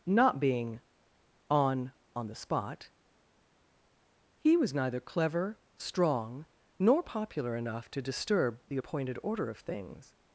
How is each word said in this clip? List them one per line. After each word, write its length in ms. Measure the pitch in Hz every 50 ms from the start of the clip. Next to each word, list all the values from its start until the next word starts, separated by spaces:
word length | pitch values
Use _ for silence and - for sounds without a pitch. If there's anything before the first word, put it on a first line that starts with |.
| _
Not 340 | 175 190 226 254 254 - 139
being 420 | 139 135 127 120 117 117 113 120 _ _ _ _ _ _ _ _ _ _ _ _ _ _
on 440 | 151 147 139 135 131 131 127 131 _ _ _ _ _
on 100 | 120 117
the 100 | 104 110
spot, 540 | - - _ 165 131 101 107 147 _ - - _ _ _ _ _ _ _ _ _ _ _ _ _ _ _ _ _ _ _ _ _ _ _ _ _ _ _ _ _ _
he 180 | _ 311 330
was 160 | 349 285 165
neither 280 | 131 143 131 131 120 127
clever, 580 | - - - 175 160 160 151 170 185 208 220 _ _ _ _
strong, 720 | _ - - - 180 175 160 139 120 110 113 123 139 160 _ _ _ _ _ _ _
nor 240 | 185 214 269 330
popular 540 | 339 - - 220 214 - - 151 123 120 117
enough 340 | 117 117 120 110 117 - -
to 120 | - 139
disturb 600 | 123 135 131 - - - 208 185 143 120 117 123 _ _
the 100 | 139
appointed 420 | 135 - - - 143 135 127 123 - -
order 260 | - 220 214 151 113
of 100 | 110 -
things. 560 | - - 180 202 185 - - - 131 - _ _ _ _